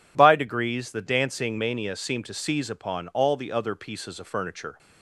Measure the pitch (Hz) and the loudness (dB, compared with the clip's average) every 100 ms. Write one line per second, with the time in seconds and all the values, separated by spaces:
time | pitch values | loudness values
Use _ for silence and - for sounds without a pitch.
0 | _ - 147 156 123 120 117 120 123 110 | _ 8 8 8 2 -2 -2 -2 -4 -8
1 | 101 127 135 - 120 110 113 123 104 92 | 0 0 2 -2 -4 -2 -2 -2 -4 -6
2 | - 127 - 92 - 151 120 107 101 90 | -4 -4 -4 -8 -2 -2 -2 -6 -4 -4
3 | 87 123 139 143 120 113 110 98 - 104 | -4 0 0 0 -2 -2 -2 -6 -8 -10
4 | - 90 90 107 90 - 78 - - - | -10 -14 -6 -6 -6 -8 -14 -14 -20 -20